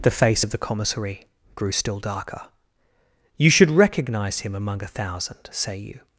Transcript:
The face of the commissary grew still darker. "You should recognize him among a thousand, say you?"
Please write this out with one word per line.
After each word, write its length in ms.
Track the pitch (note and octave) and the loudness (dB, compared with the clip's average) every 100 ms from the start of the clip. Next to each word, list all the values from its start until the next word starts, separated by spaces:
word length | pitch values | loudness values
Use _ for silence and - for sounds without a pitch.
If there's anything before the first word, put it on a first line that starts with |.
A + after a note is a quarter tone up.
The 80 | B2 | 2
face 340 | - A#2 G#2+ | 4 2 4
of 80 | G#2 | 0
the 60 | - | -4
commissary 680 | - G#2+ G#2+ - G2+ G2 _ _ _ | -6 -4 -4 -4 -6 -8 _ _ _
grew 180 | - G2+ | -4 -2
still 280 | - - G2+ | -2 -4 -6
darker. 500 | G#2 G2 - - - _ _ _ _ _ _ _ _ - | -6 -6 -8 -12 -16 _ _ _ _ _ _ _ _ 4
"You 120 | D#3 | 6
should 220 | - E3+ | 8 6
recognize 680 | D#3 G3+ - B2 A2 G2+ - | 6 4 2 -4 -4 -4 -4
him 140 | G#2+ | -6
among 280 | G2 G2+ G2 | -6 -6 -6
a 40 | G2 | -8
thousand, 640 | - G2 F2+ - - - | -6 -6 -6 -10 -12 -14
say 260 | - - G2 | -8 -8 -8
you?" 240 | G#2+ B2+ _ | -12 -16 _